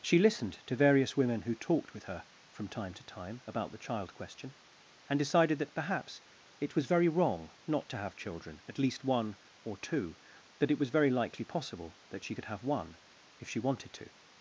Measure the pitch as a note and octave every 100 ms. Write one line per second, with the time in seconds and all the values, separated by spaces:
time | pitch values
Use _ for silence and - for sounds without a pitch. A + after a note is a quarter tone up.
0 | - F3 G#3+ - G#2+ - - B2 C#3+ C#3
1 | B2+ - B2 A2+ F#2+ A2+ - D#3+ - A2
2 | - F#2 - - - - G2+ - G2 F2+
3 | - - F2+ A#2+ - A2 F2+ - - A2+
4 | F#2 - F#2 - C3+ - - - - -
5 | - C#3+ C#3+ F3 E3 D3+ C#3+ - D#3 E3+
6 | - - - - - - C#3+ - C#3 F3
7 | E3+ D#3 D#3+ F2 D#2+ - - D3+ - A2+
8 | G2+ - G#2 E2+ E2 D#2+ - C3 C3+ -
9 | C3 B2 A2 G2+ - - A#2 G2+ - D#3+
10 | F2 - - - - - C#3 C#3+ C3+ D#3
11 | C#3+ B2 G#2+ - A#2 E3+ - F2+ E2+ -
12 | - F#2+ - G#2+ - G2+ B2+ C3+ E2 E2+
13 | - - - - - A2+ B2 C3+ - -
14 | - - - -